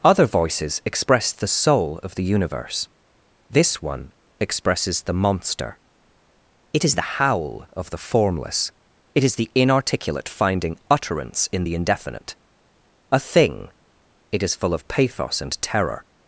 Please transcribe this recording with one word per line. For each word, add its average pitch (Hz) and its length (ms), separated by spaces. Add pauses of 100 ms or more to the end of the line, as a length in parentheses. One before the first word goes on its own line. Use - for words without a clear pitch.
Other 185 220
voices 82 580
express - 480
the - 160
soul 90 540
of - 140
the 95 80
universe; 90 640 (640)
this - 320
one 67 300 (260)
expresses - 640
the 90 100
monster. 92 640 (960)
It 151 100
is 98 120
the - 280
howl 80 440 (100)
of 92 140
the 82 80
formless. 95 720 (420)
It 131 100
is 131 120
the - 180
inarticulate 127 760
finding 90 520 (100)
utterance 78 600
in 92 140
the 85 120
indefinite. 85 580 (760)
A 131 80
thing 71 520 (600)
it 98 100
is 95 140
full 87 180
of 82 140
pathos - 540
and 69 200
terror. 82 440 (220)